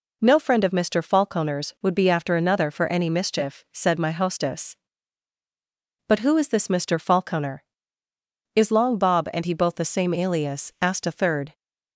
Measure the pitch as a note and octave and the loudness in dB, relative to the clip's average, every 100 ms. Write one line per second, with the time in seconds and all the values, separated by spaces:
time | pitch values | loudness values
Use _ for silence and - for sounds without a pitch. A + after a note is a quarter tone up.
0 | _ _ A3 D4+ - A#3+ F#3+ F#3 F3 E3+ | _ _ 4 4 4 2 2 0 -2 -4
1 | - F#3+ G3+ F3 D#3 C#3+ D3 _ F#3+ F3+ | 2 0 2 -2 -4 -4 -8 _ -2 2
2 | F#3 E3+ - E3+ F3 G3+ D3+ - F3 F3 | 2 2 0 0 2 0 -2 -2 -2 0
3 | E3+ E3+ F#3+ - C#3 - _ - F3+ E3 | 0 -2 -2 -4 -6 -8 _ -2 0 0
4 | D#3+ E3 F#3 - C#3 B2 - - _ _ | -2 -2 -4 -2 -6 -4 -10 -12 _ _
5 | _ _ _ _ _ _ _ _ _ _ | _ _ _ _ _ _ _ _ _ _
6 | - G#3 B3 D#4 D4 G#3+ - F3+ - E3 | 0 2 4 2 2 -2 0 -2 0 -4
7 | - F#3 - E3 C#3+ C3+ _ _ _ _ | 2 0 0 -6 -6 -8 _ _ _ _
8 | _ _ _ _ _ A3 A3 A3 B3 A3 | _ _ _ _ _ 0 2 2 2 2
9 | F#3 F3 D#3 E3+ E3+ E3 F3 - E3 - | 2 2 0 -4 -4 0 0 0 -4 0
10 | F3+ E3+ F#3 E3+ D3 C#3 - _ F3+ F#3 | 0 0 0 0 -2 -6 -10 _ -2 -2
11 | E3+ - F3+ D3 C#3 _ _ _ _ | -6 -2 -2 0 -6 _ _ _ _